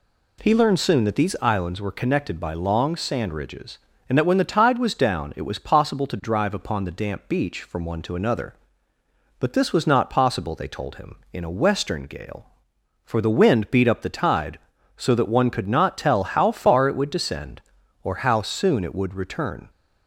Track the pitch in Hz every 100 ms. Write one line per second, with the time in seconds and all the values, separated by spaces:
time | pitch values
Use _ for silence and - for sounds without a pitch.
0 | _ _ _ _ 208 226 226 180 - 151
1 | 104 101 175 - 120 104 87 90 98 -
2 | 123 143 139 82 85 82 95 107 143 165
3 | - 139 101 78 69 - - - _ _
4 | _ 131 160 190 180 208 233 247 240 -
5 | 117 85 73 - 73 107 - 151 147 135
6 | 139 101 - 107 104 98 - 107 92 85
7 | 104 98 _ 180 92 - - 90 82 82
8 | 82 87 107 113 - _ _ _ _ _
9 | _ _ _ _ 127 262 277 170 156 131
10 | - - 131 - 85 80 71 - 69 -
11 | - - _ 90 85 87 175 202 - 78
12 | 67 80 - - - _ _ _ _ _
13 | _ 117 110 113 220 120 101 127 117 107
14 | 110 - 170 98 76 - _ _ _ _
15 | - 117 101 120 123 117 98 127 185 -
16 | 151 110 92 - 196 226 - 127 135 -
17 | 143 131 - 76 71 - _ _ _ _
18 | 98 90 127 113 - - 196 127 85 -
19 | 95 95 92 - 131 76 - _ _ _